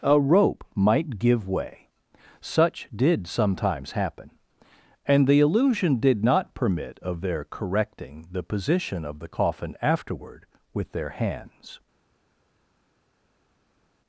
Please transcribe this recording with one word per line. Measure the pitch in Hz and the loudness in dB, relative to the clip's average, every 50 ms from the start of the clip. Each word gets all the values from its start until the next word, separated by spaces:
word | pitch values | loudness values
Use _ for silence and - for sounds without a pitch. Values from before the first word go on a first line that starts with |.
| - | 4
A | 139 147 147 | 4 4 4
rope | 143 135 160 196 196 104 - - - _ _ | 4 4 4 4 4 2 0 -4 -14 _ _
might | 101 98 107 110 139 175 160 120 92 | 2 4 4 4 2 0 -4 -6 0
give | 117 120 123 117 95 | 2 2 2 2 0
way; | 95 95 82 65 62 - - _ _ _ _ _ _ _ _ - - - _ | -2 -2 -2 -2 -6 -12 -20 _ _ _ _ _ _ _ _ -20 -20 -20 _
such | - - - - 160 165 - - - - 117 | -16 -2 2 2 2 2 0 -8 -16 -14 -4
did | 98 123 160 175 113 87 | 0 2 2 2 0 -2
sometimes | - - - 107 101 95 - 110 98 85 69 69 - | -6 -2 0 2 2 2 0 0 -2 -2 -2 -8 -6
happen, | - 107 98 85 _ - - - _ _ _ _ _ _ _ _ _ _ _ _ _ _ _ | -4 -2 -2 -2 _ -10 -20 -20 _ _ _ _ _ _ _ _ _ _ _ _ _ _ _
and | - 143 143 139 | 2 4 4 6
the | 131 143 147 | 6 6 6
illusion | 147 151 175 226 269 277 233 - - 165 139 117 | 4 4 4 2 2 2 0 0 2 0 2 2
did | 113 135 127 104 101 | 4 2 2 4 2
not | 120 143 185 - - _ | 2 2 2 0 -4 _
permit | - 127 104 90 80 69 64 - - - | -2 0 0 0 -2 -4 -8 -12 -8 -6
of | 90 90 85 | -6 -6 -4
their | 87 92 85 76 71 | -4 -4 -4 -4 -6
correcting | _ - - 110 92 92 107 107 _ _ - - 127 73 78 85 85 | _ -10 -8 -6 -2 0 -2 -2 _ _ -14 -14 -14 -14 -16 -16 -8
the | 90 92 | -8 -8
position | 85 _ 107 101 92 - 170 185 - - 104 87 80 | -6 _ -6 -4 0 0 0 0 -2 -4 -6 -6 -6
of | 73 76 76 | -6 -8 -10
the | 82 | -12
coffin | - - - 101 87 82 - 87 82 76 - | -10 -4 -2 -2 -2 -2 -4 -10 -10 -8 -4
afterward | 117 131 165 156 - - 87 67 - 60 - - - _ _ _ _ _ _ | -2 -2 -2 -2 -4 -8 -8 -8 -8 -16 -16 -18 -20 _ _ _ _ _ _
with | 104 95 - - | -6 -6 -4 -6
their | 87 76 71 | -6 -6 -6
hands. | - - 120 101 76 62 - - _ _ - - - - _ _ _ _ _ _ _ _ _ _ _ _ _ _ _ _ _ _ _ _ _ _ _ _ _ _ _ _ _ _ _ _ _ _ _ _ _ _ _ _ _ _ _ _ _ | -6 -4 -4 -4 -4 -6 -12 -16 _ _ -20 -20 -20 -20 _ _ _ _ _ _ _ _ _ _ _ _ _ _ _ _ _ _ _ _ _ _ _ _ _ _ _ _ _ _ _ _ _ _ _ _ _ _ _ _ _ _ _ _ _